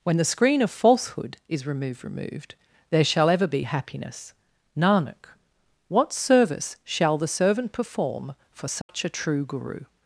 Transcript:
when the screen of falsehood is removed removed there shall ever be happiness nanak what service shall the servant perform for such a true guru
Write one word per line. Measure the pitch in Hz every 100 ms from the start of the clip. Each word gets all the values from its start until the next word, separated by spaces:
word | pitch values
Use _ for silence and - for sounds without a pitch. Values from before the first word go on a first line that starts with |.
when | - 165
the |
screen | 160 - 247 285
of | 220
falsehood | - 226 247 - - 117 - _
is | 151 135
removed | 139 135 120
removed | - 95 - - - - _ _ _
there | 160
shall | 147 175 156
ever | 180
be | 139 139
happiness | 135 143 - 139 - - - _ _ _ _ -
nanak | 180 202 131 - - _ _ _ _ _ _
what | 196 294
service | - - 254 220 - - -
shall | - - 160 151
the | 156
servant | - 185 208 247
perform | - 240 - 147 117 127 139 _
for | - -
such | - - -
a | 165
true | - - 143
guru | 139 135 123 - 135 _